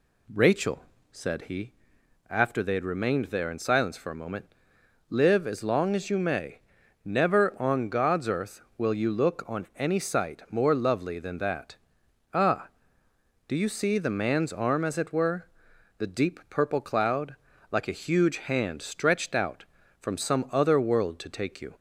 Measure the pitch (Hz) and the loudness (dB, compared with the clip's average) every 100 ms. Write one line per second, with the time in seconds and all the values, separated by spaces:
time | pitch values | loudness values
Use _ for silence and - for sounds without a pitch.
0 | _ _ - 98 139 196 - - - _ | _ _ -10 6 6 6 -2 -6 -12 _
1 | _ - - 82 - 92 117 _ _ _ | _ -8 -6 -6 -6 -8 -8 _ _ _
2 | _ _ _ 101 120 - 95 95 92 90 | _ _ _ 2 2 2 0 0 -2 -2
3 | 113 139 101 98 85 82 - 127 104 82 | 0 0 -2 -2 -4 -4 0 2 2 -6
4 | 87 80 82 98 - _ _ _ _ _ | -10 -10 -8 -8 -10 _ _ _ _ _
5 | _ 117 156 202 143 104 107 123 185 202 | _ 2 4 4 0 -6 0 0 0 -2
6 | 180 196 175 120 76 - _ _ _ _ | -2 -2 0 -2 -4 -14 _ _ _ _
7 | 101 107 175 202 202 - 131 135 113 117 | -4 0 4 4 2 0 0 0 0 0
8 | 139 175 120 90 98 - _ - 113 107 | 2 0 0 -2 -4 -12 _ -2 0 2
9 | 113 107 156 170 - 110 90 - 143 190 | 0 2 2 0 -8 -8 -8 -4 -2 -2
10 | - 131 85 73 - 110 139 143 123 113 | 0 -2 -2 -8 -6 0 2 4 2 0
11 | 90 85 90 90 98 80 - - _ _ | -2 -6 -6 -2 -2 -2 -8 -20 _ _
12 | _ _ _ 165 196 135 - _ _ _ | _ _ _ 2 2 2 -6 _ _ _
13 | _ _ _ _ - - 110 - 202 208 | _ _ _ _ -6 -2 -2 -2 0 0
14 | 151 101 110 147 165 90 117 143 160 151 | 0 0 2 2 0 -2 0 0 0 -2
15 | 156 156 165 175 - _ _ - _ _ | -4 0 0 -2 -12 _ _ -20 _ _
16 | 104 92 160 - - - 147 143 - 113 | -6 0 0 0 -6 -2 0 0 0 0
17 | 110 131 147 131 _ _ - 110 - 90 | 2 0 -4 -14 _ _ -2 -2 -2 -6
18 | - 175 175 - - 131 101 78 - - | 0 4 4 0 -2 -2 0 -4 -10 0
19 | 147 175 - 123 92 - - _ _ _ | 2 2 0 0 -2 -6 -20 _ _ _
20 | - 95 - 135 127 131 147 151 117 117 | -6 -4 0 0 2 2 4 4 4 2
21 | 90 82 80 - 98 - 78 - | 0 -6 -12 -6 -6 -6 -14 -14